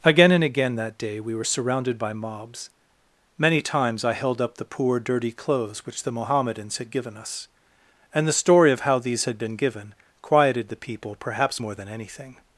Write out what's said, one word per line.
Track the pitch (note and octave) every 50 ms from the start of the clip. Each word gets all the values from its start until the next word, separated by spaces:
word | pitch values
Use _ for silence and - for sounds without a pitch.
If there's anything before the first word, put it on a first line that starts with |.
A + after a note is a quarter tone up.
| -
Again | E3 D3+ E3 F3 F3+
and | F3+ E3+ D#3+
again | C#3+ A#2+ C3+ C3 B2+ B2
that | A2+ A2 A2 G#2+
day | - A#2+ G#2+ G#2 G#2+
we | G#2+ A2+ A2+
were | A2 A2
surrounded | - - C#3 A#2+ B2+ B2+ C3 B2 B2+ A#2 G#2+
by | A2+ G#2+ G#2+
mobs. | G#2+ A2 A2 A2 G#2 A2 A#2 A#2+ - - - _ _ _ _ _ _ _ _ _ _ _ _ _
Many | - D3+ D#3+ E3 D#3+
times | - - - D3 B2+ A#2 A2+ G#2+ -
I | A#2 A2+
held | - C#3 C3 B2 A#2+
up | B2 A#2 _
the | - -
poor, | _ - - C3+ B2+ B2 A#2+
dirty | A2+ - B2+ B2 A#2 A#2
clothes | A2+ - - - C#3+ B2+ A2+ G#2 G#2+ - -
which | - - -
the | - C3+
Mohammedans | A#2+ A#2 A2+ A2+ C#3+ C#3+ C3 A#2 A2 A2 G#2 G#2+ -
had | - B2 A2
given | A2+ C3 A#2+ A#2+ G#2+
us, | G#2 G#2+ - - - - _ _ _ _ _ _ _ _ _ _ _ _ _
and | - D3+ D#3
the | D#3 D3
story | - - - F3 F3 E3+ D3
of | C3 A#2
how | - C#3+ C3+
these | B2+ A#2+ B2+ A#2+ A2 -
had | C3 A#2
been | G#2+ A#2 A2 A2+
given | G#2+ C#3+ C3 G#2 G#2 G2+ G#2+ - _ _ _ _ _ -
quieted | - D3+ D3+ D3 C3+ A#2+ B2 A2 G#2
the | A2+
people | - - - A2+ - - G#2+ G#2 _
perhaps | - B2+ A2 A2+ C#3 C3+ - -
more | A#2+ G#2+ G2+
than | G2 G2 G2+
anything. | G#2+ A2+ A2 F#2+ - - C#3 C3 B2 - _ _ _